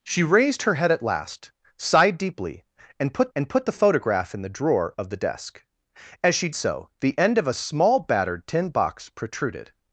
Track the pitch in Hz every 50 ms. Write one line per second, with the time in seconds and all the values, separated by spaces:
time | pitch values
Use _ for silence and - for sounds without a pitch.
0 | _ - - 180 170 156 180 214 262 285 262 - - 226 180 139 170 170 165 -
1 | 113 110 92 76 - - - - - - _ _ _ _ _ _ - - - 160
2 | 175 208 185 160 196 190 - - 95 82 67 - _ _ _ _ - - - _
3 | 139 139 - - 254 - _ 147 143 139 - 262 262 233 - - 208 208 180 139
4 | - 113 101 92 90 - - 104 95 98 98 - 135 156 135 98 85 85 - -
5 | 98 95 104 92 - 87 - - - - _ - _ _ _ _ _ _ _ -
6 | - - - _ - 180 170 - 180 165 151 - - 101 76 65 82 _ _ _
7 | - 135 - - 170 214 240 226 170 135 117 - - - 151 147 170 214 247 269
8 | 170 - 123 101 92 90 87 85 _ - - 165 185 180 139 117 95 78 - -
9 | - - _ - 117 107 - - 147 120 - 62 57 - _ _ _ _